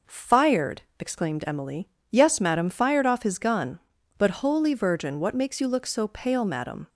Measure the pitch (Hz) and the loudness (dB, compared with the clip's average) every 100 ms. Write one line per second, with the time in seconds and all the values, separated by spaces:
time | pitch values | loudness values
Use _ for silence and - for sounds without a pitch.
0 | _ - - 240 302 208 143 - _ _ | _ -18 4 4 6 4 0 -6 _ _
1 | - - 165 151 151 147 139 147 190 _ | -12 -4 -2 -2 -4 -6 -6 -8 -10 _
2 | _ 220 302 - 180 160 180 - 254 294 | _ 4 4 4 0 2 -2 0 0 2
3 | 262 240 214 180 226 220 127 139 _ _ | 2 0 -2 -2 -2 -2 -2 -8 _ _
4 | _ _ 202 - 277 311 311 262 190 170 | _ _ 0 2 0 2 0 0 0 0
5 | 151 143 180 254 269 - 262 247 - - | -2 -2 -2 -2 -4 -2 -2 -2 -4 -4
6 | 214 - 254 254 208 127 123 113 156 | -4 -4 -2 0 0 -2 -6 -10 -14